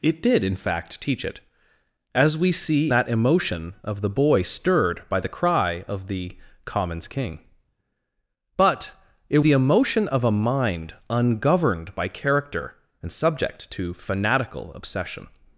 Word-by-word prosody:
It 160 +1 +1
did, 245 0 +4
in 95 0 -1
fact, 95 - -5
teach - - -2
it, - - -7 0.7
as 150 +5 +4
we 180 +2 +3
see 155 -4 +2
that 125 0 +3
emotion 115 - +1
of 105 -1 -6
the 105 - 0
boy 140 -1 +3
stirred 150 - +1
by - - 0
the - - -4
cry 95 - 0
of 95 -2 -7
the" 90 -2 -7 0.3
Commons' 85 -5 -4
King." 115 - -6 1.2
But - - +3 0.4
it 150 - +5
the 150 0 +5
emotion 200 - +4
of 135 -2 0
a 120 -2 +3
mind 105 - -1
ungoverned 115 - +1
by 90 - -3
character 140 +8 -2 0.3
and 85 - -9
subject 160 - -1
to 90 -2 -6
fanatical 105 +7 -2
obsession. - - -5
120 Hz, 140 wpm, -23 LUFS, 95-150 Hz, 1.2 s, it